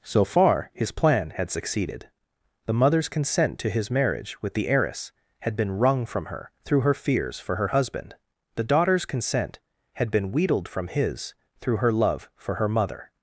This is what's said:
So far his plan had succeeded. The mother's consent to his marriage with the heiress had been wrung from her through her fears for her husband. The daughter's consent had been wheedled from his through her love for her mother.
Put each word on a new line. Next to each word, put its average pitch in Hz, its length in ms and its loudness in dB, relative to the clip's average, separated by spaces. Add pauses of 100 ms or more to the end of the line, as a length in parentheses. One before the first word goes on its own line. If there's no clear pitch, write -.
So 104 220 4
far 143 480 4
his - 180 -2
plan 110 440 2
had 90 160 -4
succeeded. 80 580 -4 (580)
The 110 60 -2
mother's 147 360 4
consent 143 500 0
to 110 120 -2
his 104 200 -2
marriage 120 500 -2
with 101 140 -4
the 104 140 0
heiress 117 420 -2 (280)
had 107 180 -4
been 104 140 0
wrung 123 340 2
from 87 220 -6
her - 240 -10 (140)
through 143 160 2
her 135 140 2
fears 76 440 -2
for 90 180 -4
her 98 120 0
husband. - 460 -2 (400)
The 117 80 -2
daughter's 175 420 2
consent - 540 -2 (340)
had 117 180 -2
been 98 200 0
wheedled 139 380 0
from 90 180 -6
his 87 480 -4 (260)
through 117 160 0
her 117 160 2
love 101 440 0
for - 180 -6
her 107 140 0
mother. 107 420 -2 (120)